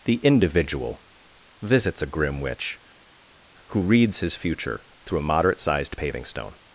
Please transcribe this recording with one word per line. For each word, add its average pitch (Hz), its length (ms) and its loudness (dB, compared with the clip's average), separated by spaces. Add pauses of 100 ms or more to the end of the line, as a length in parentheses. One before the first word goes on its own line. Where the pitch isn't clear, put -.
The 117 100 4
"Individual" 82 840 2 (640)
Visits 107 400 2
a 73 60 -2
Grim 71 340 -2
Witch, - 380 -6 (880)
who 104 120 0
reads 110 400 4
his 87 160 -2
Future - 480 -6 (200)
through 85 140 -2
a 73 40 -2
Moderate 78 360 2
Sized 73 400 -2
Paving 64 280 -6
Stone. 52 280 -10 (220)